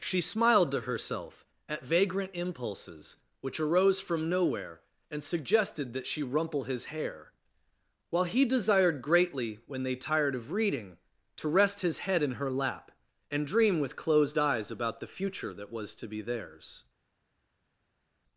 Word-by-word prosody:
She 185 - +1
smiled 205 - +5
to 140 - -1
herself 125 -3 -3 0.2
at 150 -4 -5
vagrant 185 +5 +1
impulses 125 - -7 0.3
which 135 +3 -3
arose 185 +5 +4
from 165 -3 -2
nowhere 170 - -1 0.3
and 150 -1 -5
suggested 160 - +1
that 130 0 -5
she 150 - 0
rumple 150 +2 -1
his 125 -2 -2
hair; 155 0 -7 0.7
while 175 +2 +1
he 250 +10 +3
desired 195 - +4
greatly, 140 -8 +2
when 130 -2 -6
they 130 -1 -2
tired 145 +1 +1
of 125 +4 -7
reading, 140 - -1 0.4
to 155 - -3
rest 200 +4 +5
his 175 -3 +2
head 185 -4 0
in 135 -3 -2
her 140 -1 -2
lap 135 0 -3 0.4
and 145 0 -1
dream 210 +1 +4
with 145 -1 -3
closed 150 -1 +3
eyes 140 -8 +1
about 115 -1 -4
the - - -8
future 195 0 -5
that 100 0 -12
was 110 -2 -4
to - - -7
be 110 0 -7
theirs. 115 - -7
150 Hz, 155 wpm, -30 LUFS, 130-180 Hz, 0.7 s, smiled